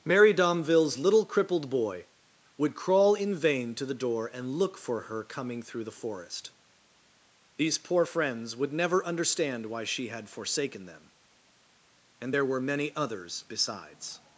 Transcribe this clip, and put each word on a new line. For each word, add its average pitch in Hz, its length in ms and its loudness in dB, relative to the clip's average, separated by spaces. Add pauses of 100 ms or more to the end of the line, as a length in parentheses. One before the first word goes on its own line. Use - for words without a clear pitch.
Mary 202 300 8
Domville's 165 640 4
little 196 280 4
crippled 180 440 0
boy 107 360 -2 (520)
would 147 160 2
crawl 196 400 4
in 202 220 0
vain 135 400 0
to 139 100 -4
the 135 80 -4
door 117 400 -2
and 127 220 -6
look 185 200 0
for 113 260 -4
her 110 220 -8
coming 123 380 -8
through 113 220 -10
the 107 80 -10
forest. 98 580 -10 (1080)
These 156 200 0
poor 175 280 2
friends 117 520 -2
would 135 160 -2
never 175 340 0
understand 160 600 -2
why 113 180 -6
she 117 240 -6
had 107 220 -10
forsaken 110 560 -6
them; 80 260 -20 (1120)
and 127 120 -4
there 139 140 2
were 131 160 0
many 143 340 -4
others 110 540 -6
besides. 95 720 -8 (180)